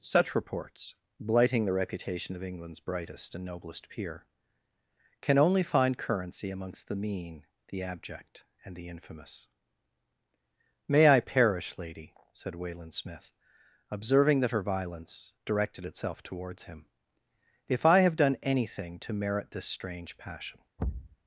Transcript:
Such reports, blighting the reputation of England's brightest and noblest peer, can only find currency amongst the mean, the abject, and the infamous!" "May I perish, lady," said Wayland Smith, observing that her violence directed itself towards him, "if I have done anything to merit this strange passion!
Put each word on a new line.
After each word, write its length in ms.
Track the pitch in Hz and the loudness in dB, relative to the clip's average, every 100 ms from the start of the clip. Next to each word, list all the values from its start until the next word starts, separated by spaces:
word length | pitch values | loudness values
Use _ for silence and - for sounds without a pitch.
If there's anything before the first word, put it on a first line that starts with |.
Such 300 | - 175 175 | 4 2 4
reports, 600 | - - 90 78 - - - _ _ | -2 -2 -8 -8 -10 -12 -12 _ _
blighting 460 | 104 117 120 120 | 2 4 4 4
the 80 | 104 | 2
reputation 640 | 95 92 92 - 90 - 92 | 0 0 -4 -6 -6 -6 -6
of 60 | |
England's 360 | 92 90 85 82 | -6 -8 -10 -10
brightest 560 | - 90 85 73 - | -6 -6 -6 -10 -10
and 80 | 92 | -8
noblest 460 | 92 87 82 - - | -8 -8 -10 -12 -12
peer, 380 | - 92 80 _ _ _ _ _ _ _ _ _ _ | -8 -8 -8 _ _ _ _ _ _ _ _ _ _
can 180 | - 139 | 4 6
only 240 | 165 190 | 8 6
find 360 | 175 143 131 127 | 4 4 4 2
currency 540 | - 101 90 - 98 | -2 -2 -2 -6 -6
amongst 360 | 95 95 92 - | -4 -6 -8 -6
the 80 | |
mean, 500 | 101 104 98 85 78 _ _ _ | -2 -2 -2 -6 -12 _ _ _
the 160 | 95 | -6
abject, 600 | 92 90 - 80 - - _ _ | -4 -6 -10 -12 -14 -20 _ _
and 140 | - 87 | -12 -10
the 100 | 87 | -10
infamous!" 600 | 85 - 80 69 - - _ _ _ _ _ _ _ _ _ _ _ _ _ - | -12 -12 -12 -10 -10 -12 _ _ _ _ _ _ _ _ _ _ _ _ _ 2
"May 220 | 143 156 | 6 8
I 100 | 135 | 6
perish, 580 | - 131 117 90 - - | 4 4 6 4 -4 -6
lady," 380 | 85 80 80 _ _ | -8 -10 -16 _ _
said 240 | - 98 | -10 -10
Wayland 380 | 85 87 85 82 | -6 -8 -8 -8
Smith, 400 | - 90 82 - _ _ _ _ _ _ | -8 -8 -12 -16 _ _ _ _ _ _
observing 480 | 104 107 135 143 143 | -8 4 6 6 4
that 160 | 123 | 2
her 80 | 113 | 0
violence 680 | 95 95 90 85 82 - - _ | 0 -2 -2 -8 -10 -12 -12 _
directed 400 | - 104 104 - | -2 0 0 -4
itself 380 | 90 - 95 85 | -10 -6 -6 -6
towards 400 | - 90 90 90 | -10 -8 -8 -10
him, 220 | - 80 - _ _ _ _ _ _ _ _ | -14 -14 -18 _ _ _ _ _ _ _ _
"if 180 | 127 | 4
I 140 | 165 185 | 6 8
have 160 | 185 | 6
done 220 | 156 143 135 | 6 2 4
anything 600 | 135 135 110 - 87 87 | 0 0 0 -4 -8 -8
to 100 | - | -6
merit 400 | 104 101 101 - | -2 0 -2 -4
this 140 | 95 | -8
strange 520 | - - 95 90 87 - | -6 -6 -6 -8 -10 -12
passion! 440 | 90 87 - - _ _ - - - _ | -14 -10 -12 -14 _ _ -4 -4 -12 _